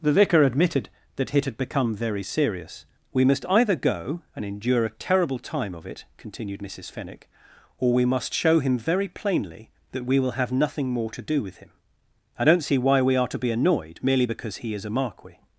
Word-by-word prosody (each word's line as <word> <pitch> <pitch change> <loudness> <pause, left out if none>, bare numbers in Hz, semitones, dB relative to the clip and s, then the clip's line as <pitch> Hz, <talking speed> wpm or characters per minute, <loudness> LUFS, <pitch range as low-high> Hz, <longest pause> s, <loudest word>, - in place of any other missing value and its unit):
The 150 -1 +3
Vicar 185 -4 +6
admitted 140 +1 +2 0.3
that 135 +1 -3
it 140 0 +4
had 135 - -5
become 130 -3 -1
very 105 -2 -3
serious. 95 - -3 0.3
"We 130 - +4
must 135 +1 +3
either 205 +1 +4
go, 155 +3 -2
and - - -6
endure 110 +4 0
a 110 0 -4
terrible 175 - +1
time 105 -5 -5
of 80 - -14
it," - - -11
continued 100 -2 -9
Missus 100 -1 -10
Fenwick, - - -12 0.5
"or 125 -1 +2
we 125 0 +4
must 125 0 -1
show 165 0 +4
him 135 -3 +1
very 180 - -1
plainly 110 - -4 0.2
that 130 -1 -5
we 135 +2 +3
will 130 -2 0
have 125 0 -2
nothing 140 -1 0
more 115 -2 -2
to - - -9
do 155 -2 0
with 95 -3 -9
him. - - -21 0.7
I - - -1
don't 165 +2 +6
see 140 -1 +1
why 135 +1 +4
we 130 0 +3
are 125 -1 +2
to - - -6
be 120 0 -1
annoyed, 115 - 0
merely 130 -1 +3
because 115 -2 -6
he 115 -2 -6
is 105 0 -7
a 105 - -6
Marquis." 130 0 -4
130 Hz, 210 wpm, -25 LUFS, 115-145 Hz, 0.7 s, Vicar